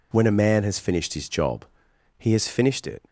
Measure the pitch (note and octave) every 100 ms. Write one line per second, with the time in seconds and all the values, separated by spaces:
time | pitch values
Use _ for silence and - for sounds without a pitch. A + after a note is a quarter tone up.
0 | _ A2+ A2+ G#2 G#2 G#2+ G#2 - - F2
1 | - D2+ D2 - C#2+ A1+ - _ _ _
2 | _ _ A#2 A2 - - C3 C3 - G#1+
3 | _